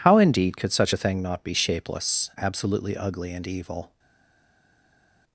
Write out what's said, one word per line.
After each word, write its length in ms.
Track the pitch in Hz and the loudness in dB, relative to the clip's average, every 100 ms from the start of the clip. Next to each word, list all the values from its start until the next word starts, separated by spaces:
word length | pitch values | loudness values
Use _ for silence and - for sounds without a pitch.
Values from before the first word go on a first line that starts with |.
How, 160 | 175 220 | 8 8
indeed, 400 | 196 113 92 - | 6 4 0 0
could 140 | 98 | 0
such 240 | - 101 | 2 2
a 40 | - | 2
thing 240 | 101 95 | 0 -2
not 220 | 92 90 | -4 -6
be 80 | - | -4
shapeless, 800 | 87 - 85 - - - - - - | -4 -2 -2 -4 -4 -2 -2 -4 -4
absolutely 580 | 98 - 104 101 98 | -4 -2 -2 -2 -4
ugly 380 | - 98 87 87 | -4 -6 -4 -8
and 140 | 87 92 | -8 -8
evil? 460 | 92 85 85 - _ _ _ _ _ _ _ _ _ _ _ _ _ _ | -8 -8 -10 -12 _ _ _ _ _ _ _ _ _ _ _ _ _ _